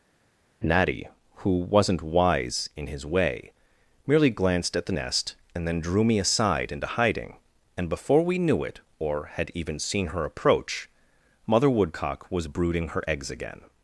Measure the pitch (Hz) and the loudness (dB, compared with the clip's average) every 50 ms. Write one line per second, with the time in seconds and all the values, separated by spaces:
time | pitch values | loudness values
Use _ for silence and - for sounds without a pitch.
0 | _ _ _ _ _ _ _ _ _ _ _ _ 107 80 82 90 90 78 69 50 | _ _ _ _ _ _ _ _ _ _ _ _ 0 2 4 4 4 2 0 -4
1 | - - _ _ _ _ _ - - 104 92 90 87 - 101 104 98 - 95 80 | -8 -14 _ _ _ _ _ -4 -2 0 0 0 0 4 4 4 4 4 0 -2
2 | - 80 78 87 90 90 82 69 62 62 - - - - _ 73 73 71 - 71 | -2 2 4 4 6 6 4 2 0 -4 -6 -8 -8 -10 _ -10 -10 -10 -10 -10
3 | 69 73 82 92 90 73 62 - - - _ _ _ _ _ _ _ _ _ _ | -8 -2 0 0 2 0 -2 -6 -12 -18 _ _ _ _ _ _ _ _ _ _
4 | _ - 143 160 151 131 104 - 95 92 90 87 85 - - 90 - - 98 73 | _ 2 4 4 4 4 4 2 2 2 2 2 0 -2 -4 -4 -2 -2 -4 -4
5 | 64 62 - - - - - _ _ _ _ 87 82 82 85 85 78 85 90 104 | -4 -2 -4 -4 -4 -6 -12 _ _ _ _ -4 -4 -2 -2 -2 -2 0 2 2
6 | 110 117 113 101 90 - - - 113 101 82 67 62 62 - 71 - - - - | 4 4 4 2 2 0 0 2 2 2 2 0 -2 -4 -6 -6 -6 -6 -2 0
7 | 117 113 87 - 58 50 - - _ _ _ _ _ _ _ - 90 80 87 - | 0 0 0 -2 -8 -10 -14 -20 _ _ _ _ _ _ _ -6 -4 -4 -4 -6
8 | - - 135 156 170 175 180 180 180 160 120 78 67 - - - _ _ _ _ | 0 4 4 4 4 2 -2 0 0 0 0 0 -2 -6 -10 -14 _ _ _ _
9 | 80 76 73 73 73 - - - 82 85 - 87 82 82 78 73 - - - 101 | -4 -2 -2 -4 -6 -8 -6 -6 -6 -4 -4 -6 -6 -4 -6 -6 -6 -4 -2 -2
10 | 92 82 80 87 76 71 _ - - 147 107 - - - - - - _ _ _ | -2 -2 -4 -4 -4 -6 _ 0 2 2 2 2 0 -6 -10 -10 -10 _ _ _
11 | _ _ _ _ _ _ _ _ _ - 110 117 135 139 127 107 95 82 - - | _ _ _ _ _ _ _ _ _ 2 2 4 4 4 4 4 2 2 0 -6
12 | 82 73 69 - - - 95 87 80 73 73 92 87 85 85 85 82 76 - 92 | -6 -6 -6 -8 -8 -4 -4 -4 -4 -4 -2 -2 0 0 0 -2 -4 -2 -4 -6
13 | - - 78 71 69 - 65 62 65 52 - - - _ _ _ | -2 -2 -4 -4 -4 -10 -10 -10 -10 -12 -12 -16 -20 _ _ _